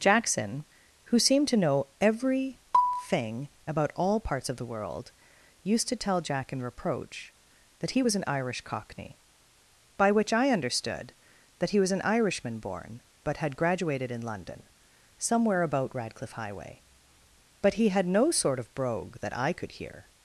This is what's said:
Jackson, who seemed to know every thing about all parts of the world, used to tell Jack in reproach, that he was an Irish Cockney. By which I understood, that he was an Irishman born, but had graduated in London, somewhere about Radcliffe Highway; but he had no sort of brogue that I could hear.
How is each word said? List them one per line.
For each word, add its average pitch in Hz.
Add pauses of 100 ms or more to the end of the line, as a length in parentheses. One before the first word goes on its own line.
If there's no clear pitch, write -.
Jackson, 151 (400)
who 240
seemed 277
to 240
know 139 (140)
every 262 (520)
thing 123 (180)
about 151
all 196
parts 139
of 127
the 123
world, 107 (500)
used 220
to 254
tell 185
Jack 135
in 131
reproach, - (460)
that 165
he 262
was 233
an 196
Irish 131
Cockney. - (760)
By 202
which 208
I 254
understood, 123 (460)
that 175
he 202
was 190
an 190
Irishman 185
born, 107 (240)
but 147
had 147
graduated 160
in 120
London, 110 (540)
somewhere 220
about 139
Radcliffe 113
Highway; 101 (800)
but 202
he 220
had 190
no 220
sort 131
of -
brogue 110
that -
I 143
could -
hear. - (160)